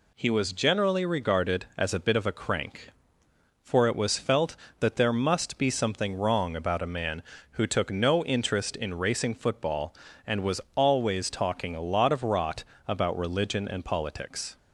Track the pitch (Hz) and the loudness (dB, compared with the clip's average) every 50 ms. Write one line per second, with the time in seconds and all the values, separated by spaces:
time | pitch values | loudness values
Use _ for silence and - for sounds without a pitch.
0 | _ _ _ - - 120 113 107 101 95 92 92 - 143 180 202 202 196 185 185 | _ _ _ -2 0 2 2 2 0 -2 -4 0 0 2 2 2 2 2 0 0
1 | 185 175 170 147 117 113 98 92 90 90 92 90 - - - - 95 92 - 92 | -2 -2 -2 -2 0 2 2 2 2 2 0 -2 -4 -8 -4 -2 -2 0 0 0
2 | - 117 110 113 98 104 - - - - 101 80 76 - - - - - _ _ | 0 2 2 2 0 -2 -4 -4 -2 -2 -2 -2 -2 -8 -12 -16 -20 -20 _ _
3 | _ _ _ _ _ _ _ _ _ _ _ _ _ - - 127 120 117 113 117 | _ _ _ _ _ _ _ _ _ _ _ _ _ 2 4 6 6 6 4 2
4 | 104 104 - - - - 135 147 165 156 - - - - _ _ 117 110 - - | 0 0 0 -2 2 2 2 2 2 0 -4 -18 -20 -20 _ _ 0 0 4 4
5 | 123 120 117 117 127 151 175 165 - - - - 139 131 - - - 110 107 - | 2 4 4 2 2 2 2 0 -2 -8 -4 -2 -2 0 0 0 -2 -2 -2 -2
6 | 107 101 95 92 101 107 117 107 92 85 80 82 80 90 87 85 90 85 87 85 | -4 -4 -2 0 2 2 2 2 2 0 -4 -4 -2 -2 -2 -2 -2 -4 -4 -4
7 | 85 80 78 82 - - - - - _ - - 110 - - 117 101 - 101 95 | -4 -4 -4 -6 -10 -14 -20 -20 -20 _ -2 -2 -2 0 2 0 0 0 0 2
8 | 113 131 156 170 160 - 131 123 113 - 110 104 98 - - - 110 98 90 85 | 2 4 4 2 2 0 -2 -2 0 0 0 0 -2 -4 -6 -6 -6 -6 -4 -2
9 | 90 101 120 - - 120 110 - - 120 110 - - 80 76 73 73 76 _ - | 0 0 0 0 -2 -4 -4 -2 -2 -2 -2 -2 -4 -2 -2 -2 -4 -6 _ -18
10 | - - - - _ - 110 101 95 98 92 - - _ _ 135 135 139 139 131 | -20 -20 -20 -16 _ -4 -2 0 0 0 -2 -2 -6 _ _ 2 4 4 4 4
11 | 117 110 95 92 92 - - - 104 90 90 - - 87 85 80 82 85 92 104 | 2 0 0 0 -4 -6 -2 -2 -2 -2 -2 -4 -6 -8 -6 -6 -4 0 2 4
12 | 117 139 151 131 123 113 104 92 82 80 80 - - - - - _ - 104 92 | 4 4 2 0 0 0 0 2 0 -2 -4 -8 -12 -18 -20 -12 _ -6 -2 0
13 | 95 85 85 87 87 87 87 95 104 101 - 104 101 - 95 92 - - 98 85 | 0 0 0 -2 -2 -2 0 -2 -2 -2 -2 -4 -4 -4 -6 -8 -4 -2 -2 -2
14 | 78 73 - - - - - - - - - _ _ _ | -2 -4 -6 -10 -12 -10 -10 -12 -12 -12 -14 _ _ _